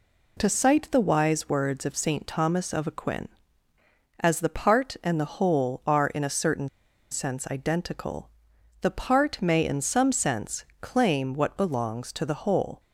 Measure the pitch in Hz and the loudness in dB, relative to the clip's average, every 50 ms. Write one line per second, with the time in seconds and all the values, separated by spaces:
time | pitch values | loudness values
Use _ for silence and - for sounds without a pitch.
0 | _ _ _ _ _ _ _ - - 196 - - - 262 285 302 - - - 262 | _ _ _ _ _ _ _ -2 0 0 0 4 4 4 4 4 2 2 2 2
1 | 202 170 160 151 151 156 156 151 - - 156 139 139 139 139 135 - 143 - - | 4 4 4 4 4 2 2 0 0 -2 0 0 0 -2 -4 -4 -6 -4 -4 -2
2 | - 165 151 - - - - - 160 160 175 180 175 - - 160 151 160 - - | 0 0 -2 -2 -4 -6 -2 0 0 2 2 0 -2 -2 -4 -4 -4 -4 -8 -4
3 | - - - - - - - _ _ _ _ _ _ _ _ _ _ _ _ _ | -4 -4 -4 -4 -8 -10 -14 _ _ _ _ _ _ _ _ _ _ _ _ _
4 | _ _ _ - - 170 160 - 170 160 - - - 208 214 175 170 - - - | _ _ _ 0 2 2 2 2 -2 -2 -4 2 4 4 4 4 2 -2 -10 -6
5 | - 175 170 156 147 - - - 196 180 165 143 127 123 131 - _ - 151 147 | -2 -2 0 0 -2 -4 -2 0 2 2 4 2 2 0 -2 -4 _ 2 2 2
6 | 143 143 - 151 143 139 - - - 165 - - 139 139 _ _ _ _ _ _ | 2 0 0 -2 -4 -2 -2 0 0 0 0 0 -4 -8 _ _ _ _ _ _
7 | _ _ - - - 139 127 131 - - 139 131 - 156 160 175 - - 165 - | _ _ -8 -6 -4 -4 -4 -6 -6 -6 -8 -4 -2 0 -2 0 -2 -6 -10 -8
8 | - - - 76 - - - _ _ _ _ _ _ _ _ - - - - - | -8 -8 -8 -8 -12 -16 -20 _ _ _ _ _ _ _ _ -2 -2 -2 -2 -2
9 | - - 254 269 294 294 - - 196 175 165 160 - - 143 143 143 - - 247 | -2 2 2 2 2 0 -2 -2 0 2 2 2 2 0 -2 -2 -4 0 2 2
10 | 262 269 254 - - 147 120 107 - - - - - _ _ _ - - - 247 | 2 2 2 0 0 0 -2 -2 -6 -8 -10 -12 -12 _ _ _ -18 -2 0 2
11 | 254 196 151 135 135 131 131 151 151 - - - 196 180 139 120 117 110 110 120 | 4 4 2 0 -2 -4 -2 -2 -2 -2 0 -2 -2 0 0 -2 -2 -2 -4 -6
12 | 123 - - - 160 139 147 - - 202 190 147 - - - - _ _ | -10 -10 -6 -6 -4 -4 -4 -4 0 0 0 0 0 -2 -8 -16 _ _